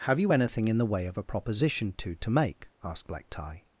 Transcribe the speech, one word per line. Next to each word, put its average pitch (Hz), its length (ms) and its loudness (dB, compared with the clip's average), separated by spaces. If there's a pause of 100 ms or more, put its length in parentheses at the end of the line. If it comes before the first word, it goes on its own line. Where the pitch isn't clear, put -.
"Have 135 140 4
you 196 140 4
anything 123 360 4
in 113 100 4
the 117 80 4
way 95 220 0
of 90 100 -6
a 101 60 -6
proposition 110 760 0
to - 200 -6
to - 140 -6
make?" 127 380 0 (160)
asked 85 220 -8
Black 80 240 -12
Tie. 78 360 -10 (140)